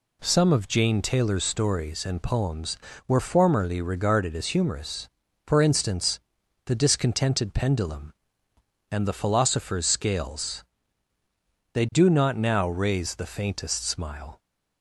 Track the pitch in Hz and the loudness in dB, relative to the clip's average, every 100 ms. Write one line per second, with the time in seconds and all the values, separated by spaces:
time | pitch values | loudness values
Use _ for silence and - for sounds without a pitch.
0 | _ _ - 175 180 139 98 120 113 110 | _ _ 0 4 4 4 2 0 2 2
1 | - 131 113 95 - - 107 92 78 78 | 0 0 0 0 -2 -2 0 0 -4 -8
2 | 95 90 - 123 95 78 80 - - - | -6 -4 -2 -2 -2 -4 -8 -10 -14 -20
3 | - 127 - 175 180 127 90 90 87 92 | 0 0 2 4 4 4 0 -2 -2 0
4 | 101 107 90 80 - 180 175 76 76 - | 2 2 0 -6 -2 0 0 -4 -10 -12
5 | - _ _ _ - 151 151 147 - 90 | -14 _ _ _ 0 4 4 2 0 -2
6 | - - _ _ _ _ - 117 143 - | -2 -6 _ _ _ _ -6 0 2 2
7 | 127 - 135 131 104 - 127 131 85 73 | 0 0 0 0 -2 -2 0 0 0 -6
8 | 76 _ _ _ _ _ _ _ _ 104 | -14 _ _ _ _ _ _ _ _ -2
9 | 101 - 107 110 131 127 - 92 82 - | -2 -2 0 2 2 0 -4 -4 -2 -2
10 | 107 95 69 76 - - _ _ _ _ | 0 -2 -4 -8 -10 -10 _ _ _ _
11 | _ _ _ _ _ _ _ 123 117 151 | _ _ _ _ _ _ _ -2 0 6
12 | 185 156 135 113 113 110 90 87 101 95 | 6 6 2 0 0 2 0 0 0 0
13 | 82 - - - 101 - - - - - | -4 -8 -8 -4 -4 -4 -6 -6 -6 -6
14 | 78 71 71 76 _ _ _ _ | -8 -10 -14 -18 _ _ _ _